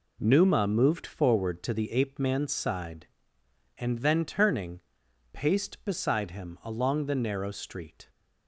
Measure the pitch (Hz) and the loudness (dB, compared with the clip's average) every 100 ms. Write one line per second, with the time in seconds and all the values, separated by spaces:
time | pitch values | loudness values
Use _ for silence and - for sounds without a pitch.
0 | _ - 107 143 190 143 101 107 135 170 | _ -2 4 6 6 4 2 4 4 2
1 | - - 139 110 92 87 - 110 107 117 | -8 0 4 4 2 -2 -4 -2 -2 0
2 | 135 - 131 135 147 - 127 92 85 80 | -2 -2 -2 0 -2 -4 -4 -4 -6 -10
3 | - _ _ _ _ _ _ - 120 117 | -16 _ _ _ _ _ _ -6 -4 0
4 | 139 160 165 - 208 123 87 90 _ _ | 0 0 0 2 2 2 -4 -10 _ _
5 | _ _ _ - 147 196 - - - 180 | _ _ _ -2 0 0 -2 -8 -8 -4
6 | - 113 95 95 87 85 113 110 127 147 | -2 -2 -2 -6 -10 -10 -8 -2 0 0
7 | 143 139 117 98 101 - - 95 78 _ | 0 0 0 -2 -4 -6 -10 -10 -10 _
8 | - _ _ _ | -20 _ _ _